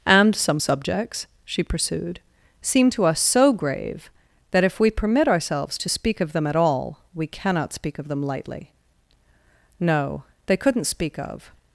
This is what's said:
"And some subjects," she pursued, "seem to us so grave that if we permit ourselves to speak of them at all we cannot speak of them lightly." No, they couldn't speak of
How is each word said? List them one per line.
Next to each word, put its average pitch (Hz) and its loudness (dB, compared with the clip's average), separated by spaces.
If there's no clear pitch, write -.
"And 202 6
some 151 0
subjects," 180 -4
she - -6
pursued, 165 -4
"seem 254 4
to 202 0
us 160 2
so 262 4
grave 143 -6
that 185 4
if 185 0
we 220 6
permit 233 2
ourselves 156 -2
to - -6
speak - -2
of 156 -2
them 156 0
at 147 -2
all 147 0
we 160 -4
cannot 175 -2
speak - -8
of 147 -12
them 143 -4
lightly." - -8
No, 147 -2
they 190 2
couldn't 233 0
speak - -6
of - -12